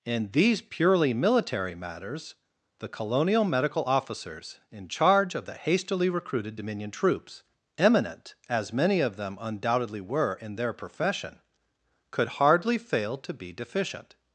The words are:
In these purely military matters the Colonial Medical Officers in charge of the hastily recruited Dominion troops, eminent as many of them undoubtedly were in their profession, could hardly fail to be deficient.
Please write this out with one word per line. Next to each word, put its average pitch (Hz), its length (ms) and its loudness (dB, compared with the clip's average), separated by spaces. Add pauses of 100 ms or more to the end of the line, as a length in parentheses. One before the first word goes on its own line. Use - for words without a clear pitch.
In 113 280 -4
these 196 300 4
purely 165 520 2
military 117 640 0
matters 90 580 -10 (460)
the 113 100 -8
Colonial 156 540 2
Medical 143 420 0
Officers 117 760 -4 (100)
in 101 160 -14
charge 190 480 2
of 127 100 -6
the - 100 -10
hastily 185 540 0
recruited 120 460 -4
Dominion 104 380 -6
troops, - 520 -2 (360)
eminent 170 560 4 (120)
as 110 240 0
many 165 300 2
of 117 140 0
them 98 260 -6
undoubtedly 113 600 -2
were 107 400 -2
in 107 140 -10
their 117 180 -4
profession, - 680 -6 (720)
could 117 160 0
hardly 175 500 4
fail 117 380 -2
to - 160 -12
be 90 220 -10
deficient. - 600 -6 (180)